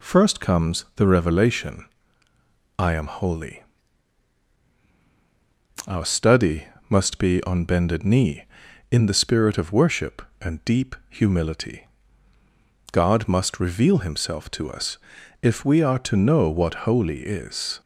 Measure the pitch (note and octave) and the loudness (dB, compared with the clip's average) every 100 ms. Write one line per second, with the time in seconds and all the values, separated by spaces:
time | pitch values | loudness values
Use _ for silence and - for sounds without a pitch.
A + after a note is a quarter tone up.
0 | - F3+ G#3 - - F2 E2 F2 - - | 2 4 4 0 0 2 0 -4 -10 0
1 | G2 F#2 E2+ E2+ A#2 - D2 - - _ | 4 4 2 2 2 0 -10 -14 -20 _
2 | _ _ _ _ _ _ _ - F2+ D#2+ | _ _ _ _ _ _ _ -2 -2 0
3 | D2+ - F#2+ E2 D2+ - _ _ _ _ | -6 -4 -4 -4 -8 -16 _ _ _ _
4 | _ _ _ _ _ _ _ _ _ _ | _ _ _ _ _ _ _ _ _ _
5 | _ _ _ _ _ _ _ - - F2+ | _ _ _ _ _ _ _ -16 -8 -8
6 | D#2+ - A2 B2 F#2+ D#2 - - _ G2+ | -6 0 4 4 4 -2 -12 -20 _ 0
7 | - - F#2+ F2+ - F2+ E2 F2+ E2+ D#2+ | 0 -2 0 0 0 -4 0 0 0 -2
8 | F2+ B2 G#2 C#2+ - - - - _ B2 | 2 2 2 -2 -16 -20 -20 -20 _ 2
9 | G#2 G2 - A#2 G#2+ G2+ E2 G#2 E3 - | 2 0 0 2 2 0 0 2 2 0
10 | D#2 - - _ E2+ D#2+ - A#2 C3 - | -8 -12 -20 _ -8 -6 -2 0 -2 -10
11 | _ - G#2+ F2+ D#2+ D#2 - - _ _ | _ -2 0 2 -2 -6 -12 -16 _ _
12 | _ _ _ _ _ _ _ _ - - | _ _ _ _ _ _ _ _ -4 0
13 | E2+ A2 G#2+ F2+ - - F2 F2 C#3+ F#3 | 2 2 2 -2 -2 -4 -6 0 2 2
14 | F2+ D2 - D#2 - - D2+ - - - | -2 -8 -8 -8 -10 -10 -10 -8 -10 -12
15 | - - - _ B2 - C3+ D#3 D3 C3 | -20 -20 -20 _ -2 0 2 2 2 -2
16 | - G#2 G#2 D#3+ E2 D#2+ E2+ - - A#2+ | 0 2 4 4 2 0 -2 -2 0 0
17 | E2+ C#2 E2 G2 A1 - - - | 0 -4 -8 -8 -8 -10 -10 -10